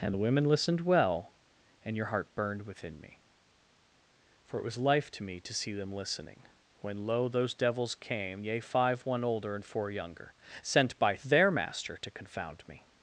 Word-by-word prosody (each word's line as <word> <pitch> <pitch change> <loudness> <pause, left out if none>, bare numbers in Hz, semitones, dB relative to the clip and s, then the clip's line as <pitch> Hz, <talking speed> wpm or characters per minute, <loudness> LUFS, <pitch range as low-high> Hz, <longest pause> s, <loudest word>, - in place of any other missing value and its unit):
And 100 - -1
the - - -1
women 125 +8 +3
listened 150 +3 +4
well, 175 0 +4 0.5
and 110 0 -4
your 110 0 -2
heart 105 -5 -2
burned 105 -1 -3
within 85 -7 -13
me - - -20 1.3
for - - -4
it - - -7
was 115 0 -5
life 140 +3 +3
to - - -10
me 90 -3 -8
to 90 - -11
see 110 -1 -2
them 100 -1 -7
listening 100 -1 -6 0.4
when 100 0 -7
lo! 120 +3 +1
those 125 0 +1
devils 120 -2 0
came 100 -5 -5
yea, 110 +2 -2
five, 125 +1 +2
one 125 -2 -1
older 110 -3 -1
and 100 -1 -8
four 105 -2 -4
younger 85 -5 -9 0.3
sent - - +4
by - - +3
their 150 +8 +8
master 150 - -3
to - - -7
confound - - -10
me. - - -19
110 Hz, 185 wpm, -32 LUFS, 100-125 Hz, 1.3 s, their